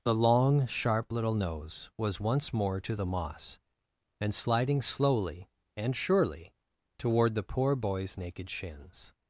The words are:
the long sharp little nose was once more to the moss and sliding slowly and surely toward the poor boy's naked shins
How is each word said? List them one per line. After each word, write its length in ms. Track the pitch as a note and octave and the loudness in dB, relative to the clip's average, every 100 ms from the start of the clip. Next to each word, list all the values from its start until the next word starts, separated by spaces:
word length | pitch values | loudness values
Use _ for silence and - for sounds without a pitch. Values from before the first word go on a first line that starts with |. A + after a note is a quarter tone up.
the 120 | A#2+ | 2
long 500 | A2+ A#2 A#2+ C3+ C#3+ | 4 6 6 6 4
sharp 480 | B2+ - B2 A2 - | 2 -2 0 0 0
little 240 | A#2 A2+ | -2 0
nose 560 | A2 F#2 D#2 D2+ - - - | 0 -2 -4 -10 -14 -14 -4
was 240 | A2 F#2 | -4 0
once 320 | G#2 C#3 - | 0 0 0
more 280 | A2 G2+ F#2+ | 0 0 -2
to 140 | - | -4
the 120 | G#2+ F#2 | -4 -2
moss 540 | F2+ D#2+ D#2 - - _ _ _ _ _ _ | -2 -4 -8 -16 -16 _ _ _ _ _ _
and 140 | G#2 | -2
sliding 480 | - - A#2 B2+ C#3+ | 0 0 0 2 0
slowly 640 | - - C#3 B2 F2+ E2 - _ _ | -2 0 2 2 0 -6 -16 _ _
and 220 | - A#2 B2+ | -6 -4 -2
surely 580 | - F#3+ A#2+ D2+ - _ _ _ _ - | 2 2 2 -2 -16 _ _ _ _ -4
toward 360 | A#2+ A#2 A#2 | 2 4 4
the 100 | G#2+ | 2
poor 320 | G2 - C3 C#3 | -4 -2 0 0
boy's 420 | G#2+ F#2+ F#2+ - | 0 -2 -4 -6
naked 320 | F2 - F2+ | -8 -8 -8
shins 640 | - F2+ D2+ C#2 - - _ | -8 -8 -12 -16 -16 -16 _